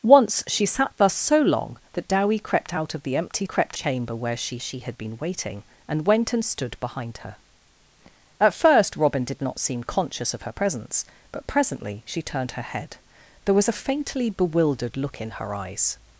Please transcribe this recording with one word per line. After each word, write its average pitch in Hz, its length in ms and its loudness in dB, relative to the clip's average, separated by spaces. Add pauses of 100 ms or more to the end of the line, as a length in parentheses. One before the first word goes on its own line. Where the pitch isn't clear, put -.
Once 247 440 8
she - 180 0
sat - 320 2
thus 196 160 6
so - 260 4
long 147 380 2 (160)
that - 140 -6
Dowie 202 320 2
crept - 340 -2
out 160 220 -4
of 147 80 -8
the 131 120 -2
empty 175 300 -2
crept - 340 -2
chamber 123 400 -4
where 117 220 -2
she - 220 -8
she 127 200 -8
had - 180 -8
been 113 220 -8
waiting 147 440 -6 (260)
and 156 180 -2
went 220 260 4
and 226 120 0
stood - 360 -4
behind 120 380 -8
her. 104 180 -14 (1040)
At 202 140 6
first 285 420 6
Robin 143 300 2
did - 160 -6
not - 180 -4
seem 120 240 -4
conscious - 500 -2
of - 100 -10
her 113 100 -8
presence 160 500 -4 (280)
but - 140 -10
presently - 600 -2
she - 160 -6
turned 131 300 -6
her 123 100 -8
head. - 340 -10 (480)
There 196 100 2
was 202 140 4
a - 140 -4
faintly 269 480 -2
bewildered 156 680 0
look 135 240 -6
in 110 120 -8
her 104 220 -6
eyes. 95 440 -4 (220)